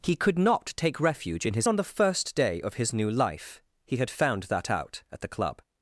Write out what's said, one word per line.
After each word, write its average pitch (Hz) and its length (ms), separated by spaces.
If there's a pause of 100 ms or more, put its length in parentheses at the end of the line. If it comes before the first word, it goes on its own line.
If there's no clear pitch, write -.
He 175 120
could 175 240
not 214 360
take 165 240
refuge 139 460
in 110 80
his 110 140
on 226 100
the - 140
first - 460
day 95 240
of - 140
his 117 180
new 107 180
life 110 500 (240)
he 127 120
had 123 120
found 117 360
that 95 260
out - 400
at - 100
the 95 80
club. - 340 (180)